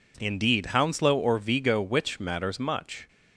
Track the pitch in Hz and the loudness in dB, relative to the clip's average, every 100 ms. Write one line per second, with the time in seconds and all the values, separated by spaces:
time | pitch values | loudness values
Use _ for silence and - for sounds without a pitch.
0 | _ - 104 101 113 110 87 123 156 156 | _ -6 -4 0 2 2 2 2 2 2
1 | 147 143 113 113 104 131 131 110 95 131 | 2 4 2 0 0 0 2 2 2 -2
2 | - - 92 87 92 95 135 151 - - | -2 -6 -4 -2 -4 -4 -4 -4 -8 -14
3 | - _ _ | -16 _ _